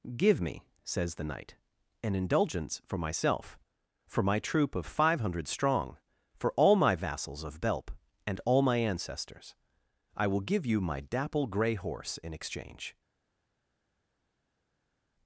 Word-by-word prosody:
"Give 205 - +5
me," 80 - -6 0.2
says 85 -1 -2
the 80 - -6
knight, 75 -4 -9 0.5
"an 105 -3 0
indulgence 95 -1 +1
for - - -4
myself, - - -1 0.5
for - - 0
my 100 +2 +3
troop 150 +4 +1
of - - -3
five 160 +2 +3
hundred 85 -8 -3
strong, 135 - 0 0.4
for - - 0
all - - +8
my - - +5
vassals 70 +3 -5
of 75 0 -10
Belp, - - -1 0.4
and 95 -3 -3
all 130 +3 +6
my 125 -3 +4
ancestors; 110 -7 -4 0.6
I 105 - +1
will 100 0 +2
give 180 - -1
you 110 -3 +2
my 80 -8 -3
dapple 140 - -1
grey 110 +2 +1
horse 100 - -5
in 80 -1 -10
exchange." 75 - -8
105 Hz, 140 wpm, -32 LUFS, 85-130 Hz, 0.6 s, all